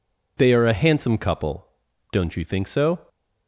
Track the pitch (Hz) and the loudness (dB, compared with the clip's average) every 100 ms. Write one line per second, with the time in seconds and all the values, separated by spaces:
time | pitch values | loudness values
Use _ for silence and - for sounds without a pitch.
0 | _ _ _ - 127 120 117 98 160 151 | _ _ _ 0 4 4 2 2 2 2
1 | 123 110 98 82 78 69 _ _ _ _ | 0 -2 -2 -2 -4 -8 _ _ _ _
2 | _ 101 85 90 85 98 95 143 151 170 | _ -2 -2 -6 -6 -6 -4 -2 -2 -4
3 | _ _ _ _ | _ _ _ _